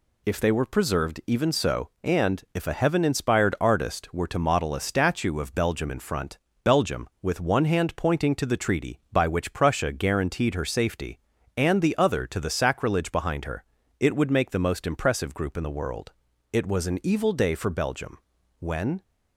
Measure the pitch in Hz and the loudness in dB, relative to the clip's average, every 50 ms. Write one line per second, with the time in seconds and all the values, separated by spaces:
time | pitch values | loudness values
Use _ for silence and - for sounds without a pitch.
0 | _ _ _ _ _ 104 101 - - 107 110 117 131 - - 214 202 135 98 85 | _ _ _ _ _ -4 -2 2 2 2 2 2 0 0 0 0 2 4 2 2
1 | 80 80 80 - _ - 120 117 151 165 156 - - 87 65 60 64 - _ _ | 2 0 -4 -8 _ -2 0 0 0 0 -2 0 0 0 0 0 -4 -8 _ _
2 | - 120 175 170 113 95 95 92 - _ _ 95 - 82 73 - 123 147 160 180 | -4 0 0 2 2 2 0 -2 -6 _ _ -6 -4 -4 -2 0 0 2 2 2
3 | 170 151 135 - - - 113 110 107 101 92 - - 113 113 87 65 57 - - | 2 2 0 0 2 4 4 6 4 4 2 2 2 2 4 2 0 -4 -6 -10
4 | - - - 87 87 - - 90 82 80 82 87 85 78 73 67 - - - 135 | -14 -10 -4 -4 -4 -2 -2 0 2 2 2 2 2 0 -4 -4 -6 -2 0 2
5 | 143 170 175 - - 98 78 73 73 67 - - 85 85 85 - 80 67 67 65 | 2 2 0 0 -4 -2 -2 -2 -6 -4 -2 0 0 0 0 -2 -4 -6 -6 -8
6 | - - - 69 67 69 - _ _ _ _ _ _ - 127 143 117 - 65 60 | -8 -6 -6 -6 -6 -8 -12 _ _ _ _ _ _ 4 4 4 4 0 -6 -8
7 | 58 - _ _ - 92 87 - 87 82 98 127 156 156 170 170 170 165 - - | -10 -14 _ _ -4 -4 -2 -2 0 2 2 2 4 2 2 2 0 -2 -2 -2
8 | - 165 170 156 - 147 139 - 143 123 123 - - - 98 78 65 62 58 _ | 0 0 2 2 2 0 0 0 0 -2 -2 -2 0 0 0 0 -2 -8 -12 _
9 | _ _ - 92 85 82 80 85 - - _ - 139 143 139 - - 73 71 69 | _ _ 2 2 2 2 0 -2 -4 -4 _ 2 2 4 4 2 -4 -4 -2 0
10 | - 95 101 101 92 92 - - 120 117 92 90 80 - - 123 117 110 - - | 0 2 2 2 0 0 0 0 -2 0 0 -2 -4 -2 -2 0 -2 -2 -4 -6
11 | 69 60 60 _ _ _ _ _ _ _ _ - 135 165 185 202 170 156 - - | -12 -12 -12 _ _ _ _ _ _ _ _ 0 2 2 2 4 2 2 2 2
12 | 180 180 92 71 64 - - - 73 78 - - 127 123 135 - - 117 101 90 | 2 2 2 0 -4 -4 -6 -4 -4 -2 -2 2 2 2 2 0 -2 0 0 0
13 | 82 - - 85 80 90 76 71 - 73 60 - _ _ _ _ _ _ _ _ | -2 0 -4 -2 -2 -2 -4 -4 -6 -8 -10 -10 _ _ _ _ _ _ _ _
14 | 127 147 117 135 151 135 139 135 127 - - 95 90 90 90 - - 87 78 - | 0 2 2 2 0 2 2 0 2 0 0 0 0 0 0 -2 -4 -6 -6 0
15 | - 131 120 - - 71 69 - 76 71 - 85 80 76 71 73 71 65 60 57 | 0 0 0 0 -6 -8 -6 -6 -6 -6 -4 -6 -6 -6 -6 -6 -6 -6 -6 -8
16 | - - _ _ _ _ _ _ _ _ - 113 - 92 98 92 87 92 90 95 | -12 -16 _ _ _ _ _ _ _ _ -2 -2 0 0 -2 -2 0 0 -2 -2
17 | - 170 208 214 220 214 196 - 104 87 80 - - 104 82 - 80 65 65 - | 0 0 0 2 2 0 2 2 2 0 0 0 -2 -4 -2 -2 -4 -4 -4 -8
18 | - 50 - _ _ _ _ _ _ _ _ _ 85 82 82 80 92 127 175 190 | -12 -14 -14 _ _ _ _ _ _ _ _ _ -6 -4 -4 -2 -2 -2 -4 -4
19 | _ _ _ _ _ _ _ | _ _ _ _ _ _ _